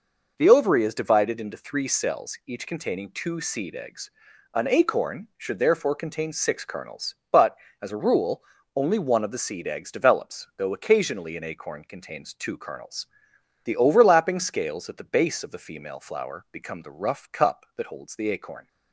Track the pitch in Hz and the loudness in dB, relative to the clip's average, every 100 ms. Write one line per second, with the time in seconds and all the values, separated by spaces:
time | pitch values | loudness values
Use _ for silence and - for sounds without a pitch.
0 | _ _ _ _ 160 269 226 135 110 110 | _ _ _ _ 8 8 8 4 2 -2
1 | 107 107 104 117 107 - - 143 135 - | 4 4 4 -2 -8 -12 -8 -6 -2 -2
2 | 95 65 - - - 120 - 160 113 92 | -2 -4 -10 -14 -12 -12 -8 -6 -6 -6
3 | 98 - 170 170 - - 87 64 57 - | -8 -8 -6 -6 -6 -6 -8 -10 -14 -14
4 | - _ _ _ _ 113 123 269 339 - | -18 _ _ _ _ -2 2 4 4 2
5 | 76 127 214 _ - 98 135 165 143 147 | -2 -6 -14 _ -8 0 2 2 0 -2
6 | 160 156 160 160 - - - 76 62 - | -6 -6 -6 -4 -4 -4 -8 -10 -10 -12
7 | - - _ 165 110 - - _ 101 107 | -12 -14 _ 6 6 2 -20 _ -10 -2
8 | 190 196 87 117 _ _ _ - 143 220 | 2 2 2 -4 _ _ _ -2 0 0
9 | 139 113 107 120 - 95 78 73 - 104 | 2 2 2 -6 -8 -6 -6 -8 -10 2
10 | 131 87 - - - - 95 95 - 220 | 4 4 0 -16 -16 -6 -4 -4 4 4
11 | 185 101 82 82 80 80 - 76 78 92 | 4 -6 -8 -8 -10 -10 -12 -14 -14 -18
12 | - 76 - - - 92 - 65 - - | -14 -14 -14 -10 -8 -8 -10 -12 -12 -12
13 | - _ _ _ _ _ - 107 131 190 | -14 _ _ _ _ _ -6 2 4 8
14 | 220 165 160 185 - - 78 80 - - | 8 6 4 -4 -4 -4 -4 -6 -10 -14
15 | 82 127 160 - 78 87 - 76 73 67 | -2 0 0 -4 -12 -14 -14 -14 -12 -14
16 | - 71 64 82 _ - - 92 76 73 | -10 -10 -8 -12 _ -18 -12 -12 -14 -6
17 | 104 143 _ - 147 - _ - - 69 | -4 -6 _ 2 2 2 _ -10 -10 -10
18 | 71 - 107 95 - 60 _ _ _ | -14 -6 -4 -4 -8 -16 _ _ _